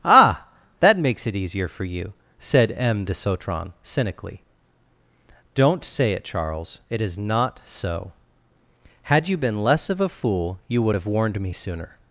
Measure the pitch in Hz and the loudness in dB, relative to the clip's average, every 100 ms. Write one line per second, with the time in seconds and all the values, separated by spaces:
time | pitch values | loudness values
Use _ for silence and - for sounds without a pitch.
0 | - 247 160 85 - _ _ _ 190 202 | 8 8 8 2 -10 _ _ _ 4 6
1 | 143 110 117 98 92 98 90 - 95 87 | 0 0 -4 -4 -4 -4 -4 -6 -6 -6
2 | 90 - _ _ - 139 113 - 123 104 | -8 -14 _ _ 2 4 2 0 -2 -2
3 | 95 92 104 92 - 82 90 - - - | -2 -2 -2 -2 -4 -6 -8 -12 -6 -4
4 | 110 - 92 - _ _ _ _ _ _ | -4 -6 -14 -16 _ _ _ _ _ _
5 | _ _ _ _ _ - 135 175 - - | _ _ _ _ _ 2 2 2 -4 -2
6 | 120 95 - 98 80 80 82 - _ 113 | 0 -2 -4 -4 -4 -6 -10 -14 _ -6
7 | 107 87 104 113 127 - - - 95 85 | -4 -4 -2 0 -2 -4 -12 -6 -4 -6
8 | 92 _ _ _ _ _ _ _ _ _ | -8 _ _ _ _ _ _ _ _ _
9 | - 147 170 185 127 104 107 151 - 185 | 0 0 2 -2 -2 0 2 2 0 -2
10 | 196 - 123 92 85 92 _ 120 110 101 | -2 -2 -2 0 -2 -6 _ 0 2 0
11 | 95 107 110 101 95 85 - 85 82 - | 0 -2 -2 -2 -6 -6 -8 -8 -10 -18
12 | _ | _